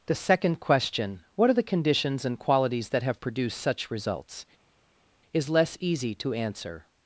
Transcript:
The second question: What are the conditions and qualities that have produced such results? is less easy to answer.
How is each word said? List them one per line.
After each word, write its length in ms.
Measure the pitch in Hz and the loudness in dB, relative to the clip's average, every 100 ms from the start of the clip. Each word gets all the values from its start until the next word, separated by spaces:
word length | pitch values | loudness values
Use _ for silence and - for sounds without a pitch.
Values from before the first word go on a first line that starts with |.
| - | -4
The 80 | |
second 440 | 160 - 185 180 165 | -4 2 2 2 -2
question: 640 | - 135 - - 101 92 _ | 4 4 4 -4 -4 -6 _
What 160 | - 240 | 2 4
are 80 | 240 | 4
the 20 | |
conditions 640 | 233 180 151 143 143 135 | 2 2 2 2 0 -2
and 140 | 131 120 | -4 -2
qualities 500 | - 135 131 120 107 | 2 4 4 -2 -2
that 140 | 127 | -2
have 180 | 127 120 | 0 -2
produced 380 | 131 117 120 - | -4 -2 -4 -2
such 320 | 147 127 - | -4 -4 -6
results? 560 | 110 104 82 - - - _ _ _ _ _ _ _ _ | -6 -4 -6 -8 -18 -20 _ _ _ _ _ _ _ _
is 160 | 160 139 | -4 2
less 280 | 160 165 - | 2 2 -2
easy 340 | 180 160 123 | -2 -2 -2
to 180 | 104 139 | -4 -4
answer. 540 | 113 110 101 90 82 _ _ | -2 -4 -6 -12 -14 _ _